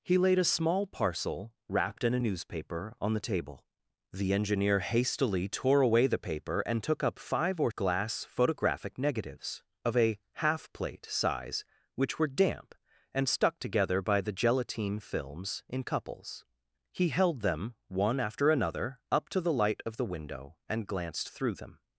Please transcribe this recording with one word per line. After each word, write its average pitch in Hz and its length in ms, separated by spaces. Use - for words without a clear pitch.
He 180 140
laid 185 220
a 170 160
small 180 320
parcel, 92 640
wrapped 95 340
in 120 120
a 127 40
newspaper, 92 840
on 107 120
the 107 140
table. 73 400
The 95 200
engineer 101 460
hastily 104 720
tore 139 320
away 120 260
the 107 180
paper 82 360
and 113 220
took 156 200
up 123 160
five 165 400
or 131 120
glass 98 560
photographic 120 760
negatives, 110 640
of 117 100
a 113 240
half 156 400
plate 73 360
size, 64 540
which - 240
were 143 220
damp, 135 340
and 135 160
stuck - 320
together 98 400
by 101 200
the 98 120
gelatine 113 680
films 78 680
in 127 160
couples. - 600
He 180 180
held 151 320
them, 92 340
one 101 320
after 135 320
another, 104 480
up 151 180
to 185 120
the 165 120
light 107 320
of 110 100
the 123 100
window, 73 520
and 107 180
glanced 87 440
through 120 240
them. - 240